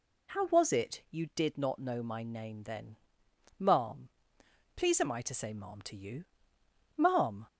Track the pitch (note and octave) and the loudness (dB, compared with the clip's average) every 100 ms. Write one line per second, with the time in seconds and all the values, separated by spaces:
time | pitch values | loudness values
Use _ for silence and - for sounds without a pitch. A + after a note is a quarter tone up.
0 | _ _ - G4 F#4 E4+ E4+ B2+ - - | _ _ -8 -2 6 6 6 2 0 -8
1 | _ D#3+ D#3+ - D#3 D3 C#3 - B2+ A#2+ | _ -6 -4 0 0 2 -2 -2 -4 -4
2 | A#2 A2+ A#2 A2+ A2 G#2+ G#2+ G#2+ A2 A2 | -4 -6 -6 -8 -8 -10 -8 -10 -10 -18
3 | _ _ _ _ - _ G3 D#3 A2+ B2+ | _ _ _ _ -20 _ 4 4 4 -8
4 | B2+ _ _ _ - _ _ - F4+ F4 | -16 _ _ _ -20 _ _ -2 0 2
5 | C#4+ A#2+ - - G#2+ G#2+ G2+ G#2 - G2+ | 0 -2 -6 -8 -6 -8 -10 -12 -14 -12
6 | G2 B2+ - _ _ _ _ _ _ - | -10 -10 -12 _ _ _ _ _ _ 2
7 | E4+ F#4 B2 G2+ A2+ | 4 4 2 -2 -12